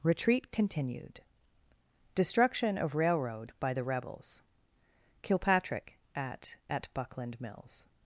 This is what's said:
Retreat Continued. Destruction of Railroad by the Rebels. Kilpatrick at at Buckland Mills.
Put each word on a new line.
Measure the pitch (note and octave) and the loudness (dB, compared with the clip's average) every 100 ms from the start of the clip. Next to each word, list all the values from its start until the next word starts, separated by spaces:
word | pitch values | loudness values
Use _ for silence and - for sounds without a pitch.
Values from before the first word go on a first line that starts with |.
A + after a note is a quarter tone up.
Retreat | D#3+ E3+ - B3+ - | 4 4 4 2 2
Continued. | - G#3 - C3 A#2+ - - _ _ _ _ _ _ _ _ _ | 0 0 0 -4 -6 -12 -18 _ _ _ _ _ _ _ _ _
Destruction | - F3+ - B3 - A3+ G3 | 2 4 6 4 4 0 0
of | D3+ | -2
Railroad | D3 E3 E3+ B2 A2 A2 - | 2 2 2 0 -6 -10 -4
by | C3+ | -2
the | B2+ | -2
Rebels. | B2 B2+ - - - - _ _ _ _ _ _ _ _ | -2 -4 -4 -10 -10 -10 _ _ _ _ _ _ _ _
Kilpatrick | - F#3+ G3 F#3 - A2+ - _ _ | 0 2 4 2 2 -8 -8 _ _
at | C#3+ C3 - - - - | -8 -8 -8 -12 -12 -6
at | C#3+ - | -6 -4
Buckland | - B2 - A#2+ A#2 | -8 -8 -8 -8 -8
Mills. | A#2 - - - - _ | -10 -12 -10 -10 -10 _